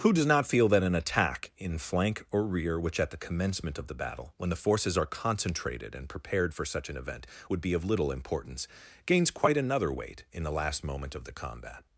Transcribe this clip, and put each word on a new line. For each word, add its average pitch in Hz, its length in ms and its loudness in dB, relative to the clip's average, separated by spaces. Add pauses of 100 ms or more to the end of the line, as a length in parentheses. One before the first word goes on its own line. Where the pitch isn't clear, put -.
Who 220 120 6
does 160 120 6
not 143 220 4
feel 120 220 6
that 101 120 8
an 90 140 4
attack 82 640 0
in 85 200 -4
flank 95 540 0
or 104 160 2
rear, 85 320 0
which 85 200 -2
at 80 120 0
the - 60 -12
commencement 85 600 -2
of - 80 -8
the - 80 -10
battle, 60 440 -8
when 90 120 -2
the 85 60 0
forces 104 420 2
are 82 80 4
concentrated 85 880 -4
and 64 160 -10
prepared 90 460 -2
for 73 100 -4
such - 240 -6
an 73 80 -8
event 64 300 -10 (220)
would 90 120 0
be 90 120 0
of 85 120 2
little 92 280 2
importance, 65 560 -6 (380)
gains 175 260 4
quite 151 240 4
another 127 360 0
weight 60 380 -8
in 82 140 -6
the 76 80 -2
last 76 320 -2
moment 69 320 -6
of 62 80 -10
the 64 80 -14
combat. 58 500 -12 (160)